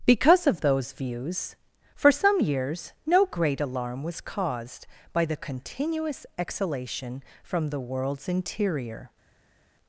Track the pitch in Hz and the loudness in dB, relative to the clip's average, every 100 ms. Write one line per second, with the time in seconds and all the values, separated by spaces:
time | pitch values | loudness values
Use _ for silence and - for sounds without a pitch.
0 | - 240 277 359 285 180 147 135 127 - | 6 6 8 6 6 2 2 2 -2 -6
1 | 131 120 135 185 - - _ _ _ - | -6 -4 -4 -6 -8 -16 _ _ _ 4
2 | 285 277 403 403 175 135 131 170 - _ | 4 6 2 4 2 2 0 -4 -10 _
3 | - 359 392 170 160 139 139 127 123 127 | 2 4 4 2 0 0 -2 -2 -4 -4
4 | 156 165 - - 170 123 120 - - - | -6 -8 -8 -4 -2 -4 -8 -14 -20 -20
5 | - 170 160 156 - 131 - - 311 320 | -4 -2 0 -2 -4 -8 -8 -4 -2 0
6 | 320 - - - 175 - 185 135 123 - | -2 -6 -10 -8 -6 -4 -2 -2 -6 -8
7 | 123 131 - - - 175 151 139 123 131 | -8 -8 -12 -20 -4 -2 -2 -4 -4 -2
8 | 135 139 - 180 180 - 202 151 120 113 | -2 -4 -2 -2 -2 -2 0 0 -4 -10
9 | - _ _ _ _ _ _ _ | -14 _ _ _ _ _ _ _